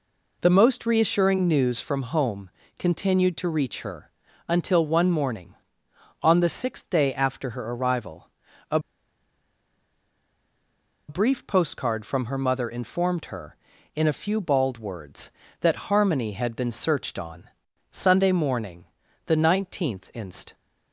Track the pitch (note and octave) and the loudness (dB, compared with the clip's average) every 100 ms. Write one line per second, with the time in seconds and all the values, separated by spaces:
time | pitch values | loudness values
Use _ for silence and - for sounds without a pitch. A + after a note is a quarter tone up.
0 | _ _ _ _ F3+ F3+ A#3+ - A#3 A3+ | _ _ _ _ 4 6 6 4 0 2
1 | A3 - F#3+ F#3+ F3+ D3+ B2+ A#2+ - C#3 | 2 2 2 2 4 4 2 0 -2 -4
2 | B2 D#3 B2+ G2+ F#2+ _ _ - F3 E3+ | 0 0 0 -2 -10 _ _ -4 -2 0
3 | F#3+ F#3+ F#3 E3+ F3+ D#3 C3 - G#2 D#2+ | 0 2 2 0 -2 -2 -2 -4 -10 -10
4 | - _ _ _ - F3 - F3+ D#3 D#3+ | -16 _ _ _ -2 -2 2 2 4 2
5 | F3+ E3 C#3 G#2+ F2 - _ _ _ _ | 2 2 0 -4 -10 -20 _ _ _ _
6 | - _ D#3+ E3+ E3+ - C4 - _ E3+ | -20 _ 2 4 2 0 -6 -6 _ 0
7 | C#3 C3 C3+ - B2+ A#2 A2+ A#2+ B2+ B2+ | 2 0 -2 -2 -8 -6 -6 -2 0 0
8 | G#2+ D#2+ _ _ _ - _ D#3 - _ | -4 -14 _ _ _ -20 _ -4 -4 _
9 | _ _ _ _ _ _ _ _ _ _ | _ _ _ _ _ _ _ _ _ _
10 | _ _ _ _ _ _ _ _ _ _ | _ _ _ _ _ _ _ _ _ _
11 | - D#3 A3+ C4+ - F#3+ E3+ - B2+ A2 | -12 0 0 0 0 0 2 -2 -2 -2
12 | G#2 C3+ A#2 C3+ C3 B2+ A#2+ A#2+ A#2+ - | -2 -4 -2 -2 0 0 -2 -6 -6 -2
13 | F3+ F3+ - F#2 D2+ - _ _ _ - | -2 -2 -6 -12 -12 -18 _ _ _ 0
14 | D#3 C#3+ - G#3+ E3 C#3 C3+ A#2 G#2+ F2 | 0 0 -4 -4 0 2 2 -4 -8 -8
15 | D2+ - - _ - _ E3+ - - G3+ | -12 -16 -18 _ -20 _ -2 -2 -2 0
16 | G3+ C#3+ A2 G2+ B2 A#2 A#2+ - - D3 | 2 0 -2 -2 -4 -2 -4 -2 -2 -2
17 | - - E2+ E2+ - _ _ _ _ - | -2 -8 -10 -12 -20 _ _ _ _ -2
18 | F#3+ F#3 F#3+ F#3 D3 B2 G#2 F2 F#2 _ | 2 4 4 2 0 0 -4 -12 -20 _
19 | _ _ - D#3 D#3+ F#3+ G3 - D#3+ F#2+ | _ _ -2 2 4 2 -2 -4 -4 -4
20 | - A#2+ G2 - - - _ _ _ | -8 -10 -8 -10 -16 -20 _ _ _